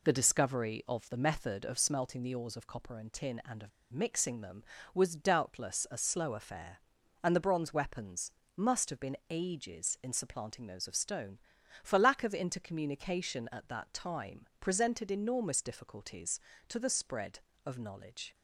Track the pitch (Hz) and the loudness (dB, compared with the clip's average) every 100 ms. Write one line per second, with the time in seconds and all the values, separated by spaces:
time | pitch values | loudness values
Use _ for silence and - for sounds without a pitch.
0 | - 131 120 - 139 131 113 110 - 120 | 4 6 4 6 4 2 -2 -4 -2 -4
1 | - 120 151 156 123 101 - 123 - 143 | -2 2 2 2 -2 -4 -4 0 2 2
2 | 127 127 123 127 120 117 - 123 - 113 | -2 -4 -4 -4 -6 -8 -10 -10 -10 -10
3 | 110 - 139 117 - 110 104 _ _ 127 | -10 -4 -4 -4 -8 -12 -12 _ _ -2
4 | 226 - - 120 98 95 - - - 180 | 0 0 0 -2 -8 -12 -16 -18 -4 4
5 | 185 160 196 170 139 - 101 - - 123 | 4 6 4 6 4 -4 -4 -4 -4 -2
6 | - 180 160 104 - 90 85 - _ _ | 0 0 0 -2 -6 -12 -12 -16 _ _
7 | _ _ 170 175 196 180 160 151 139 - | _ _ 4 6 6 4 4 0 0 -4
8 | 101 87 - _ _ - 220 240 - 147 | -8 -6 -8 _ _ 0 2 2 0 -4
9 | 135 139 _ 165 180 165 - 85 - - | -6 -6 _ -2 -2 -4 -8 -6 -4 -4
10 | 127 120 135 135 107 - 113 92 92 - | -2 -4 -4 -8 -8 -8 -10 -8 -4 -4
11 | - 196 101 98 _ _ _ - - 196 | -2 -4 -4 -10 _ _ _ -18 4 8
12 | 240 269 226 202 180 185 - 160 147 139 | 8 6 -2 0 -2 -2 -4 -2 -2 -2
13 | - 180 175 131 117 110 - 117 - - | -2 -2 -2 -4 -4 -8 -8 -8 -8 -8
14 | 175 165 98 - - _ - 190 233 233 | -4 -4 -6 -12 -20 _ 0 4 2 2
15 | 202 202 214 247 196 135 - - - - | -2 -2 0 0 2 0 -2 -10 -12 -12
16 | - 90 85 - - - _ 233 247 - | -12 -10 -6 -6 -8 -20 _ -2 0 0
17 | - 120 98 - _ _ 147 127 110 98 | -2 -4 -6 -10 _ _ -8 -6 -8 -10
18 | 95 - - _ | -14 -12 -12 _